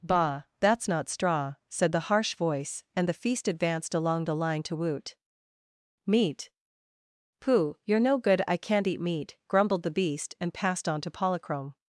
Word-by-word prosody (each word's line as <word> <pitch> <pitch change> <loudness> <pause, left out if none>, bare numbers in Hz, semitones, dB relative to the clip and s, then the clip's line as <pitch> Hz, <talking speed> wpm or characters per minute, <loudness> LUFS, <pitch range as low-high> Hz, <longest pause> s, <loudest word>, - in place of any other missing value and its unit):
"Bah! 165 -5 +2 0.2
that's 220 +3 +4
not 160 -6 -1
straw," 150 -6 0
said 175 -3 +2
the 170 -1 +1
harsh 215 +1 +3
voice, 155 -4 -2
and 180 -1 +1
the 175 - +1
feast 240 +6 -2
advanced 165 -3 -1
along 165 -1 +1
the 160 -2 -1
line 160 -1 -1
to 165 - -5
Woot. 160 -4 -4 0.9
"Meat! 225 - +2 0.9
Pooh, 175 - +2
you're 215 0 +3
no 265 +4 +5
good! 195 -7 +4
I 175 - +2
can't 205 +2 +1
eat 185 - -1
meat," 170 -4 -4
grumbled 195 -2 +3
the 170 - -2
beast, 155 -4 -2
and 175 -1 -3
passed 185 -3 -1
on 155 -1 -2
to 175 - -6
Polychrome. 155 -7 -3
175 Hz, 170 wpm, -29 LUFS, 160-195 Hz, 0.9 s, no